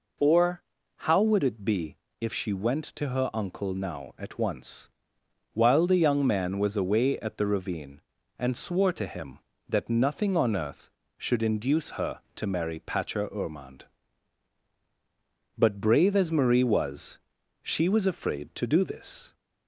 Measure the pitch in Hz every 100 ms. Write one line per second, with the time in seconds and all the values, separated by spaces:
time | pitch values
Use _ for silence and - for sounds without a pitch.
0 | _ _ 147 170 175 175 _ _ _ _
1 | - 170 220 214 139 110 101 98 78 -
2 | _ _ 113 - 113 95 107 147 151 -
3 | 143 131 131 110 98 - 98 95 95 73
4 | 67 - 101 - 107 73 - - - _
5 | _ _ _ _ _ 113 113 143 175 185
6 | 156 143 139 98 90 98 101 101 92 107
7 | 131 135 110 - 104 101 92 85 69 69
8 | _ _ _ - 123 120 - 175 190 -
9 | 95 90 71 65 _ _ - 107 - 117
10 | 131 - 208 180 123 101 73 - - _
11 | _ _ - 120 113 107 120 156 - -
12 | 82 67 _ - 98 92 82 82 - 101
13 | 92 104 104 104 87 76 67 65 - _
14 | _ _ _ _ _ _ _ _ _ _
15 | _ _ _ _ _ - 113 101 107 123
16 | 190 196 170 160 127 123 123 95 73 71
17 | - - _ _ _ _ - - 175 214
18 | 190 - 90 71 73 - 117 160 190 -
19 | - - - _ _ _